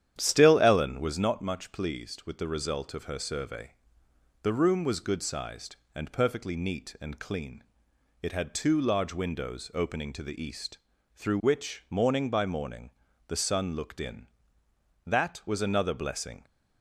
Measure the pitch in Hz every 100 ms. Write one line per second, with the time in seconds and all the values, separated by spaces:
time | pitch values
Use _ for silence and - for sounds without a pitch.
0 | _ - - - 156 160 117 98 69 65
1 | 78 78 104 120 98 92 - - 92 64
2 | 58 - - 78 82 78 73 71 69 78
3 | - 69 - 76 65 57 58 _ _ _
4 | _ _ _ _ 104 117 170 185 151 101
5 | - 98 - 71 58 57 - - _ -
6 | 78 - 123 120 95 85 92 85 - -
7 | 78 71 - 95 71 60 _ _ _ _
8 | _ _ - 90 82 - 151 156 127 101
9 | 90 85 92 76 64 62 - 85 87 82
10 | 73 - 73 - 78 - - - _ _
11 | _ - 107 101 113 147 - - _ 95
12 | 123 135 135 110 101 80 69 58 60 _
13 | _ _ - 85 - 95 95 78 76 -
14 | 67 58 - _ _ _ _ _ _ _
15 | - 120 170 - - 101 101 101 90 76
16 | 71 - 65 50 - _ _ _